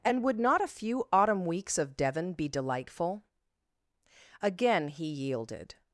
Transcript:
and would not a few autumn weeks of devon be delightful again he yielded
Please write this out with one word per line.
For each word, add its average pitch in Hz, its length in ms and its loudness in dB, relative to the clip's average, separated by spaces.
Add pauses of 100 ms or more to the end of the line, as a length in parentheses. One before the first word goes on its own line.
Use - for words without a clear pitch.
and 240 200 2
would 247 160 2
not 269 220 4
a 392 60 0
few 233 440 -4
autumn 196 340 4
weeks 170 320 -2
of 139 180 -2
devon 160 380 -2
be 151 140 -4
delightful 139 760 -4 (1160)
again 202 460 2
he 151 180 -8
yielded 127 720 -6 (180)